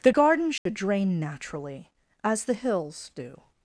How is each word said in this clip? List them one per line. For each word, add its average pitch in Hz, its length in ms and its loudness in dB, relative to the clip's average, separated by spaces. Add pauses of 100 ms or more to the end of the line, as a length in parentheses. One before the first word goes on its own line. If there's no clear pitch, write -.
The 254 80 10
garden 294 460 6
should 214 220 -4
drain 196 440 0
naturally, 143 720 -8 (320)
as 214 220 -2
the 254 80 -2
hills 202 640 -4
do. 131 260 -14 (240)